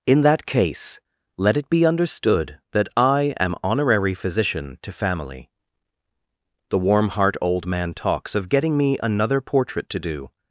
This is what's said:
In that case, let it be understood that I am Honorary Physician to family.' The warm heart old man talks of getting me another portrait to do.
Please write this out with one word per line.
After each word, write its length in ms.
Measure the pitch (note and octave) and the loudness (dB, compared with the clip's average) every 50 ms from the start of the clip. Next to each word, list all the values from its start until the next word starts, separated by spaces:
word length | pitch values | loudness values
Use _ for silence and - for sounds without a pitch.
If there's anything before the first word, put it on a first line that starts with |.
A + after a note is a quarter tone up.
| _ | _
In 140 | - C3+ D3 | 4 4 6
that 240 | C#3+ D3 D#3 D3+ - | 6 4 4 2 -2
case, 540 | - - B2+ F#2+ D#2+ C#2 - - - - - _ _ _ _ _ _ _ | -2 0 2 2 2 0 -4 -6 -6 -6 -8 _ _ _ _ _ _ _
let 180 | - F#2+ G#2 A2+ | 0 0 2 2
it 140 | D3 C#3+ _ | 0 -2 _
be 160 | E3+ E3 E3 | 2 2 4
understood 720 | D#3+ E3 E3 F3 E3+ - - - A2+ G#2 E2+ D#2 C#2+ D2+ - _ _ - | 2 2 0 -2 -2 -4 -2 2 2 2 2 0 -4 -10 -20 _ _ -2
that 160 | G#2 G2+ - _ | -2 -2 0 _
I 380 | A2+ B2 C3 C#3 C#3+ C#3+ C#3+ - - | 0 2 2 2 2 0 -2 0 -2
am 160 | F#2+ F2+ F2+ - - | -2 -2 -2 -2 -2
Honorary 500 | F#2+ A2 C3+ D3 C3+ A2+ G#2 F#2+ F#2+ F#2 | -2 0 0 2 2 2 2 2 0 -2
Physician 640 | - - F#2+ E2 G#2+ G#2 - - E2 C#2+ C#2 C2 _ | -2 -4 -2 -2 0 -2 -2 -4 -6 -8 -8 -12 _
to 100 | - - | -14 -14
family.' 580 | - - G#2 F#2+ F2+ E2+ D2 C2+ C2 C2 B1+ _ _ _ _ _ _ _ _ _ _ _ _ _ _ _ _ _ _ _ _ _ _ _ _ _ | -8 -4 -2 -2 -2 -4 -6 -10 -12 -14 -16 _ _ _ _ _ _ _ _ _ _ _ _ _ _ _ _ _ _ _ _ _ _ _ _ _
The 100 | G2+ F#2+ | -2 0
warm 300 | F2+ F#2 G#2 G#2 G#2+ G2+ | 2 2 4 4 2 0
heart 280 | F2 G2+ G2 G2 - - | 0 2 2 2 2 0
old 240 | - F2+ F2+ F2+ - | -2 0 0 -2 -2
man 280 | F2+ F2+ F2 F2 E2+ E2 | -2 -2 -2 -2 -4 -6
talks 400 | - - G2+ E2 D2+ _ - - | -4 0 0 0 0 _ -4 -4
of 160 | G#2 F#2 F2+ | -4 0 0
getting 260 | C#3 C3+ D3 D#3+ D3+ | 0 0 2 0 0
me 220 | C#3+ C#3+ C#3 C3+ - - | 2 2 0 0 0 -2
another 380 | A2+ G#2+ G#2 G#2+ A2 C3+ C#3 | -2 0 0 0 0 0 -2
portrait 480 | C3 - - C3+ B2+ - - F2 - _ | -2 0 0 0 0 0 -4 -8 -6 _
to 100 | - F#2 | -8 -6
do. 320 | D#2+ E2+ D#2 C#2+ C2+ - _ _ _ _ | -4 -4 -6 -6 -8 -12 _ _ _ _